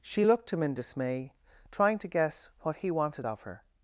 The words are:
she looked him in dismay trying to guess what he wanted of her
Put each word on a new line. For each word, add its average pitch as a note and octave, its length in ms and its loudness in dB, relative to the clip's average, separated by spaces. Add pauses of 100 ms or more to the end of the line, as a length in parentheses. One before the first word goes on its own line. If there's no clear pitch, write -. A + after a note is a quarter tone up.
she - 240 0
looked A#3 300 4
him E3+ 100 0
in C#3+ 120 0
dismay C3 580 -4 (400)
trying G#3 260 2
to G3 100 -8
guess D#3+ 400 0 (120)
what D#3 160 -2
he F#3+ 140 -4
wanted D3+ 360 -2
of A2 180 -4
her F2+ 220 -12 (180)